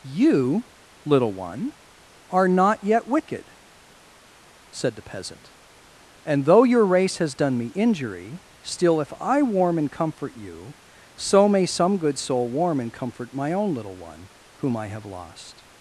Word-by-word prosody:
"You, 150 - +1 0.4
little 135 -7 +2
one, 95 - -9 0.6
are 185 +1 +4
not 190 +3 +3
yet 220 +3 +1
wicked," 300 +7 -4 1.2
said - - -5
the - - -15
peasant; - - -14 0.7
"and 145 -3 0
though 180 - +8
your 240 -4 +5
race 185 0 +2
has 160 -6 -3
done 140 -4 -1
me 120 0 -4
injury, 165 - -3 0.2
still 165 -3 +1
if 145 - -6
I 270 +4 +1
warm 185 - +1
and 145 -3 -2
comfort 155 -2 -6
you, 90 -6 -17 0.4
so 200 0 +5
may 195 -3 +3
some 180 +4 +1
good 145 -5 -2
soul 125 -4 -2
warm 155 0 -1
and 115 -1 -8
comfort 125 -1 -10
my 140 +5 -4
own 200 -3 -1
little 100 -7 -10
one 85 +1 -19 0.3
whom 130 -5 -3
I 110 -1 -8
have 105 0 -13
lost." 90 -4 -16
150 Hz, 155 wpm, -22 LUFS, 120-195 Hz, 1.2 s, though